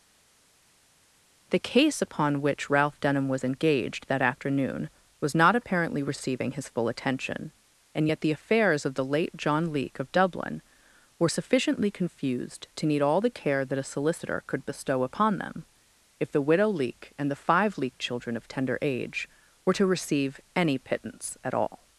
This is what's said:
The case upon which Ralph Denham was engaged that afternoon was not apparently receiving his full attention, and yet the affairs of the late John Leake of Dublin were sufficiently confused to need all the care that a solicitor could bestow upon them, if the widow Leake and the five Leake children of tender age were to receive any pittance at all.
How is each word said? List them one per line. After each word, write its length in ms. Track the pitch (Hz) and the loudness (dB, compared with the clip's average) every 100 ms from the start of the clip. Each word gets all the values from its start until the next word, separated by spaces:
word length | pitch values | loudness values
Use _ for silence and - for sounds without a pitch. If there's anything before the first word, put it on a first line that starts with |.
| _ _ _ _ _ _ _ _ _ _ _ _ _ _ _ | _ _ _ _ _ _ _ _ _ _ _ _ _ _ _
The 100 | 185 | -2
case 400 | - 240 302 - | 2 4 4 2
upon 420 | - - 147 143 | -4 0 2 2
which 280 | 143 - - | 0 -2 2
Ralph 300 | 143 147 - | 4 4 2
Denham 280 | 147 139 135 | 0 2 0
was 160 | 131 | -2
engaged 640 | 127 135 160 139 - - - | -2 0 2 2 0 -8 -4
that 140 | 135 | 2
afternoon 640 | 127 131 143 139 131 - 151 _ _ _ | 2 0 -2 0 0 -4 -8 _ _ _
was 140 | 151 | -2
not 220 | 165 170 240 | 6 6 4
apparently 480 | - 180 165 147 | 0 -2 0 -2
receiving 480 | 139 139 - 127 117 | -4 -4 -4 -2 -4
his 180 | 139 - | -4 -6
full 180 | - 117 | -2 -2
attention, 640 | - 135 151 - - 156 _ _ _ _ | 0 -2 -2 -6 -8 -10 _ _ _ _
and 160 | - 156 | 0 0
yet 140 | 156 | 2
the 140 | 160 | 0
affairs 500 | 151 - 220 208 147 | -2 0 2 4 2
of 120 | 143 135 | 0 -4
the 100 | 135 | 0
late 280 | 147 175 | 0 -2
John 380 | - 156 151 165 | -4 0 0 0
Leake 280 | 147 - - | -2 -4 -6
of 120 | 135 | -2
Dublin 500 | 180 185 - - 165 _ _ _ - _ _ | 2 2 0 -8 -10 _ _ _ -20 _ _
were 120 | 165 | 0
sufficiently 640 | - - 262 311 285 202 | 0 0 2 2 0 -2
confused 760 | - 175 - 139 123 123 - - - | -2 -6 -2 -4 -4 -6 -12 -16 -2
to 100 | 156 | 0
need 160 | 147 | 2
all 180 | 143 165 | 4 4
the 80 | 240 | 0
care 340 | - 151 139 | -2 0 0
that 160 | 135 139 | 0 -4
a 40 | |
solicitor 600 | 135 - 147 170 - - - | -4 -2 -2 -2 -4 -6 -4
could 180 | - | -6
bestow 380 | - - - 131 | -6 -8 -2 0
upon 340 | 127 - 214 190 | 0 2 2 2
them, 300 | - - - _ _ _ _ _ | -4 -10 -16 _ _ _ _ _
if 120 | 151 | -2
the 100 | 151 | 0
widow 280 | 143 170 214 | 2 4 2
Leake 440 | 180 120 - - - | 0 -4 -6 -18 -4
and 120 | 143 | -4
the 100 | 139 | -2
five 360 | - 170 214 170 | 2 2 2 -2
Leake 220 | 131 _ | -6 _
children 380 | - 123 120 117 | -6 -6 -4 -8
of 100 | - | -6
tender 320 | - 131 120 | -4 -2 -2
age 480 | - 123 - - - _ _ _ - | -2 -4 -6 -8 -10 _ _ _ -2
were 80 | |
to 100 | 185 | 2
receive 560 | 190 180 - 147 139 - _ | 2 0 0 0 -2 -6 _
any 240 | - 165 131 | 0 0 0
pittance 580 | - - 110 - - - | -2 -6 -6 -12 -14 -10
at 100 | 127 | -4
all. 320 | 117 107 - _ | -2 -2 -6 _